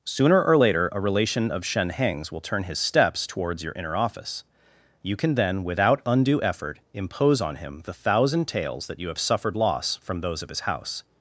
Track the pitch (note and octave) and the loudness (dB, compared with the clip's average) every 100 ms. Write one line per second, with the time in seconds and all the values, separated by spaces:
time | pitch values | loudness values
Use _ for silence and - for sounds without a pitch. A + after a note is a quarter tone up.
0 | - - C#3 F#3+ - D#3 A#2 E2+ F2 G2+ | -8 2 4 6 6 6 6 4 0 0
1 | G2+ G2 A2 B2 A2+ F2+ - A2+ F2 - | 0 2 0 0 -2 -2 -2 -2 -2 0
2 | B2 D2 D2+ D#2+ - G2+ F#2 D2+ - D#3 | -2 -2 -8 -10 -6 -6 -4 -6 0 4
3 | F#2 - - - F2 E2+ D#2+ - E2 F2 | 2 0 -8 -4 -4 -4 -8 -8 -4 -2
4 | A2+ - - - _ _ _ _ _ _ | -2 -4 -12 -14 _ _ _ _ _ _
5 | F#2+ G2+ D#3+ C3 F#2+ F#2+ F2 F2 G2+ C#3 | -6 -2 0 2 2 0 -2 2 4 4
6 | A#2+ B2 C3 D3 G2 - D2+ C#2+ _ G2+ | 4 4 4 2 0 -2 -8 -10 _ -10
7 | F#2+ - C#3+ C3+ D#2+ C#2+ D2+ D2 - - | -8 0 2 2 0 -6 -10 -10 -12 -4
8 | A2 G#2+ C3+ E3 D#3+ G2+ D2 B1 - - | 2 4 4 0 -2 -2 -4 -6 -10 -8
9 | F2 D#2+ - A2+ A2 G2+ A2 C2 - - | -6 -6 -2 0 0 0 0 0 -4 -8
10 | - F2+ F2 D#2+ D2 - - D2 - - | -6 -4 -4 -6 -8 -6 -6 -6 -8 -14
11 | _ _ | _ _